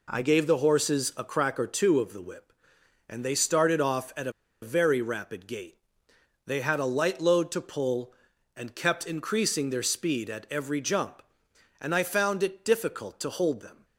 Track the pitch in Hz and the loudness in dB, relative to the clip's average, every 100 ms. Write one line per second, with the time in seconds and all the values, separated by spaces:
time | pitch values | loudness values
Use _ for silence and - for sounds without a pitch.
0 | - 123 127 156 151 147 151 151 - 143 | -6 -4 2 4 4 2 4 4 2 0
1 | 127 - 120 - 139 135 113 - 202 143 | -2 -6 -4 0 0 0 -4 2 4 4
2 | 110 101 90 85 _ _ _ _ _ _ | 2 -8 -14 -16 _ _ _ _ _ _
3 | - 117 127 139 - 160 165 160 139 131 | -14 -8 -4 -2 2 4 4 4 2 0
4 | - - 131 - _ _ 113 160 170 131 | -6 -10 -10 -10 _ _ -2 2 4 4
5 | 113 110 98 101 98 113 85 _ _ _ | 0 -4 -8 -14 -10 -10 -10 _ _ _
6 | _ _ _ _ - 139 131 151 131 127 | _ _ _ _ -6 -2 0 0 0 2
7 | 170 185 165 175 165 180 - 147 131 123 | 0 2 4 4 2 -4 -6 -2 0 0
8 | 123 _ _ _ _ - 120 - 175 170 | -4 _ _ _ _ -14 -14 -2 0 0
9 | 170 160 - 214 202 - 139 127 117 - | -4 -6 -2 0 0 0 -2 -2 -2 -2
10 | 175 131 107 110 - 147 135 147 139 196 | 0 -2 -2 -10 -6 -6 -4 -4 -2 -2
11 | 120 - _ _ _ _ _ _ 143 175 | -2 -10 _ _ _ _ _ _ -2 0
12 | 180 208 202 196 190 190 - 226 165 - | 2 0 0 0 -2 -2 0 2 0 -6
13 | - - 147 - 175 120 - - _ | -12 -8 -8 0 0 0 -8 -20 _